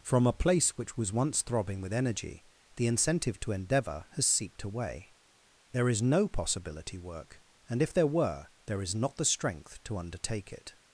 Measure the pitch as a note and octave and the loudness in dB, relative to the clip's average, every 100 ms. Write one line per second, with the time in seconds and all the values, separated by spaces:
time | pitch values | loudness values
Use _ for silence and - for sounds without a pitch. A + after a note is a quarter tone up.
0 | - B2+ B2 - F3 F3+ - - A#2+ - | 2 4 6 4 4 6 4 0 -6 -4
1 | G#2 A2+ C#3+ - - A#2 G2 G2 F#2 A2+ | -2 2 2 0 0 0 0 -4 -2 0
2 | B2+ G#2 - D#2+ - _ _ - A#2+ A#2 | 0 -2 -6 -12 -20 _ _ 0 2 4
3 | - E3 B2+ G2 - G2 F#2 C3+ G2+ D2+ | 2 2 0 -2 -4 -4 2 0 0 -8
4 | - - - - G#2+ - G#2 A2 G#2 B1+ | -8 -2 2 2 -2 -8 -8 -4 -4 -6
5 | - - _ _ _ _ _ B2 B2 A2 | -14 -20 _ _ _ _ _ 0 2 4
6 | B2 D#3+ G#3 - E2 - F2 D2+ - F#2 | 4 4 2 0 -2 -4 -6 -10 -10 -10
7 | F2 E2 D2 - - _ - A#2+ D#3 - | -10 -12 -14 -20 -20 _ -6 0 2 4
8 | D3+ D#3+ B2 C#2+ D#2 _ - G2+ F#2 G#2+ | 4 4 0 -2 -12 _ -6 -4 -2 -2
9 | C3 - D3+ - B2 D#2 - - - G#2 | -2 0 -2 0 -2 -6 -14 -16 -8 -6
10 | E2+ E2+ - A2 - - - - _ | -6 -8 -6 -6 -6 -16 -16 -20 _